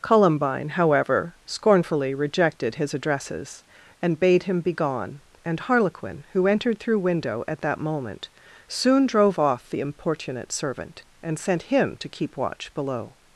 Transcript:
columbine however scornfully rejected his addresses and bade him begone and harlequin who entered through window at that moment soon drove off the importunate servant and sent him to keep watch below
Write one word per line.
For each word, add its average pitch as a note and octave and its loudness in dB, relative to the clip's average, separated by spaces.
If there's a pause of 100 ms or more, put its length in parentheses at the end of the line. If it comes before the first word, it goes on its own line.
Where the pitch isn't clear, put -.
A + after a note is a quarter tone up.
columbine D3+ 4
however D3 2 (100)
scornfully D#3+ 2
rejected D3 0
his D3 -4
addresses C#3 -6 (380)
and E3+ 0
bade F3+ 4
him F#3 -2
begone C#3+ -4 (240)
and E3 -4
harlequin G#3 -2 (100)
who F#3 2
entered G#3+ 0
through A3 0
window D#3+ -2
at D#3 -6
that D3 -2
moment C#3+ -6 (380)
soon C4+ 4
drove G#3 2
off C#3 0
the - -4
importunate C#3+ -6
servant - -8 (180)
and D#3+ -4
sent E3+ -2
him G3+ 0
to - -12
keep - -8
watch - -6
below C3 -6 (220)